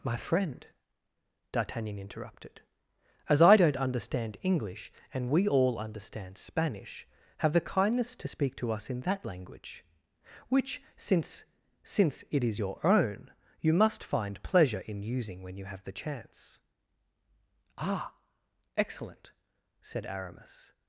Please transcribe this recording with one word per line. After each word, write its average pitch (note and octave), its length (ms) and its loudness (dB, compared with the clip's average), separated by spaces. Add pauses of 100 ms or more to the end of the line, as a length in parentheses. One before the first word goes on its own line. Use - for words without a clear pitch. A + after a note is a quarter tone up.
"My A#2+ 140 -2
friend," F3 480 -2 (840)
D'Artagnan A2 480 -2
interrupted, - 600 -12 (680)
"as D3 100 4
I F3+ 160 12
don't E3+ 220 6
understand A#2+ 640 -2
English - 520 -2 (180)
and B2+ 180 -2
we F3 160 4
all C3 320 4
understand G#2 600 -8
Spanish, - 680 -4 (340)
have D#3 120 2
the E3 80 4
kindness A3+ 560 0
to - 120 -8
speak - 320 -2
to A#2 140 -2
us G#2+ 200 -4
in B2+ 100 -2
that F#3+ 240 -2
language, F2+ 600 -10 (640)
which, - 340 0 (120)
since - 500 0 (380)
since - 460 2
it C3+ 140 2
is A2+ 180 0
your G2 260 -4
own, D3 480 2 (280)
you D#3 120 2
must G#3 300 2
find G#2 400 -4
pleasure B2+ 380 4
in G2+ 220 -8
using G#2+ 400 -4
when F#2 140 -10
you F#2+ 100 -8
have F#2+ 180 -12
the F#2+ 80 -8
chance." - 680 -10 (1160)
"Ah! D#3+ 380 -4 (600)
excellent!" - 540 -6 (500)
said - 260 -6
Aramis. F#2+ 680 -10 (160)